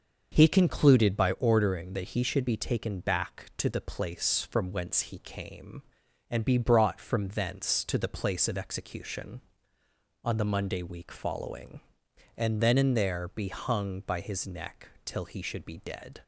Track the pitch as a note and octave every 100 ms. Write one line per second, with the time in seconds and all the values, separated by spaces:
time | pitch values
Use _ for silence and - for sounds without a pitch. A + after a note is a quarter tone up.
0 | _ _ _ - D#3 F#3+ F3+ - D3 B2+
1 | G#2 G2 F#2 - A#2+ A2 G#2 F2+ F2 F#2+
2 | F#2+ B2 B2 C#3 B2+ A2 - A#2+ A2 F#2+
3 | G2+ F2 F2 - - - C3 A2 - -
4 | F2+ F2 - - - A#2+ F#2 F#2+ F2+ -
5 | - F2+ - - F2 F2 - C#3 _ _
6 | _ _ _ A#2+ A2 B2 A#2 A#2 G#2+ -
7 | - A2 G2 G#2+ F2+ F#2+ - - - G2+
8 | - - G#2 F2+ - F#2 - - - G2
9 | - - - B2 _ _ _ _ _ _
10 | _ _ A#2+ A2 G#2 G2+ G2 F#2+ F2 F2
11 | - - - E2+ - - - - _ _
12 | _ _ - - A#2 G#2+ A2+ C3 C#3 A#2+
13 | F#2+ F2 F2 - G2 - - A2 G2 F#2+
14 | - F2 G2 F#2 G2 F2 E2+ - - -
15 | - G#2+ F2 F#2+ - F#2+ D#2+ D#2+ - -
16 | - -